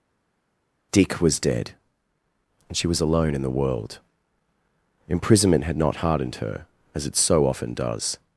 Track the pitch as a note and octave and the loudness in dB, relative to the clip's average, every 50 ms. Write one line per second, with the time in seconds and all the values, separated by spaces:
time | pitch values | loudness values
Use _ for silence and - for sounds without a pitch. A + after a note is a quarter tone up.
0 | _ _ _ _ _ _ _ _ _ _ _ _ _ _ _ _ _ _ - G2 | _ _ _ _ _ _ _ _ _ _ _ _ _ _ _ _ _ _ 4 4
1 | F#2 - - - F2+ D#2+ D2 - - D2+ B1 A#1 G#1+ - - _ _ _ _ _ | 4 4 2 0 2 2 2 2 -2 -2 -2 -2 -6 -10 -14 _ _ _ _ _
2 | _ _ _ _ _ _ _ _ _ _ _ _ _ _ F2 - - E2+ E2+ E2 | _ _ _ _ _ _ _ _ _ _ _ _ _ _ -6 -4 -2 -2 0 0
3 | E2+ D#2 E2 E2 D#2+ D#2 C#2+ C#2 C2+ C2 B1+ C2+ C#2 C2 B1+ A1+ G#1 - - - | 0 2 2 2 2 0 -2 -2 -4 -2 -2 -2 -2 -2 -2 -4 -8 -12 -16 -20
4 | _ _ _ _ _ _ _ _ _ _ _ _ _ _ _ _ _ _ _ _ | _ _ _ _ _ _ _ _ _ _ _ _ _ _ _ _ _ _ _ _
5 | _ - E2+ F2 - - A2+ G2+ G#2 F#2+ E2+ C#2 D2 E2+ D2 D2+ D#2 D2 - - | _ -4 -2 -2 4 4 6 6 6 4 4 2 2 -2 -2 0 0 0 0 -2
6 | - E2 D#2+ C#2+ C2+ A#1+ A#1+ - A1+ G#1+ G1+ G1+ - _ _ _ _ _ _ D2+ | 0 0 0 0 -2 -6 -8 -8 -8 -8 -8 -10 -14 _ _ _ _ _ _ -8
7 | C#2+ C#2 - - - - F2+ D#2 C#2+ C2 B1+ - B1 A#1 A#1 - B1+ A#1+ A1+ A1 | -8 -4 -2 -2 2 2 4 4 4 2 0 -4 -8 -8 -6 -6 -6 -6 -6 -6
8 | - - - _ _ _ _ | -6 -8 -8 _ _ _ _